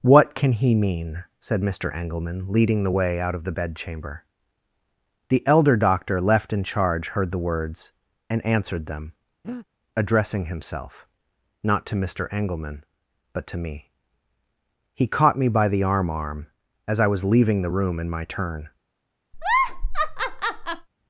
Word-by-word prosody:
"What 140 +4 +9
can 135 -1 +2
he 120 +1 +3
mean?" 90 -5 -1
said 110 -4 -2
Mister 100 -6 -1
Engelman, 85 +3 -6
leading 110 +1 +3
the 95 -2 0
way 90 -2 +1
out 90 0 -2
of 80 - -9
the 95 - -4
bedchamber. 80 -2 -7 1.0
The 130 -1 +3
elder 145 -3 +7
doctor 95 -3 +2
left 110 +2 +3
in 100 - 0
charge 90 -4 -1
heard 95 -3 -2
the 90 - -2
words, 80 -2 -4 0.4
and 115 -1 -2
answered 100 -7 0
them, 75 +1 -10 0.8
addressing 105 -3 +2
himself, 85 -2 -8 0.6
not 105 -1 +1
to 105 - -3
Mister 95 0 -2
Engelman, 80 -8 -5 0.5
but - - -6
to - - -5
me. 75 -3 -9 1.0
He 130 - +1
caught 150 +5 +4
me 130 -2 +3
by 110 -2 +4
the 100 -1 +1
arm 95 -2 +1
arm, 75 -1 -6 0.4
as 110 +1 +1
I - - +7
was 100 -2 +1
leaving 110 0 +4
the 90 -2 -2
room 90 -1 -1
in 85 0 -5
my 85 -1 -5
turn. 80 -4 -6
95 Hz, 145 wpm, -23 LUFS, 85-110 Hz, 1.0 s, What